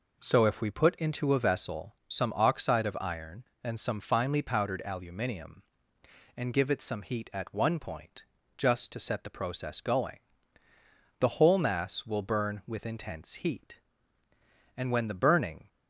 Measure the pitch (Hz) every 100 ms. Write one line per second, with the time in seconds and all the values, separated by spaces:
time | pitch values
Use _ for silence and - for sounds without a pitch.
0 | _ _ - 127 107 - 110 - 165 -
1 | 156 147 143 135 113 92 - 78 92 _
2 | _ - 120 87 113 - - 117 110 -
3 | 92 82 80 98 - _ 120 113 - 107
4 | - 117 131 147 - 117 101 95 - 92
5 | 87 90 127 104 - - _ _ _ _
6 | - - - - 123 127 135 139 - 107
7 | - 120 - 98 92 98 131 170 - 78
8 | - - - _ _ - 131 120 - 113
9 | - 107 - - 92 87 80 - - 127
10 | 107 - _ _ _ _ _ _ _ _
11 | _ _ 123 - 156 190 135 90 92 -
12 | 107 104 101 107 104 104 - 110 113 113
13 | - 80 - - 175 127 _ - _ _
14 | _ _ _ _ _ _ _ - 127 120
15 | 113 92 135 170 92 78 - _